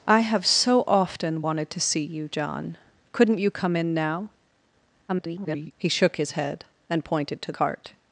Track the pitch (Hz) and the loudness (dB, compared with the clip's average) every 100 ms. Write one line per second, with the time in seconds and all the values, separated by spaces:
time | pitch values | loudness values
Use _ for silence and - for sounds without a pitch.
0 | - 220 220 214 180 - 254 247 - 196 | 4 4 4 0 2 2 4 4 4 2
1 | 185 - 165 160 156 156 156 175 - 165 | 2 -2 -2 -2 -2 -2 -4 -4 -2 -2
2 | 147 160 151 - 147 147 165 165 _ _ | -4 -6 -6 -4 -4 -4 -8 -10 _ _
3 | _ - 226 208 202 - 180 170 165 165 | _ 4 4 6 0 0 0 2 2 0
4 | 156 165 214 _ _ _ _ _ _ _ | 0 -2 -8 _ _ _ _ _ _ _
5 | - 185 165 175 180 151 156 _ 170 - | -6 -4 -4 -8 -4 -6 -6 _ -4 2
6 | 185 - 147 - 143 - - _ _ 170 | 2 2 -4 -2 -4 -6 -12 _ _ -4
7 | - 156 143 135 - 151 147 - - _ | 0 -2 -2 -6 -8 -2 -2 -2 -12 _
8 | _ | _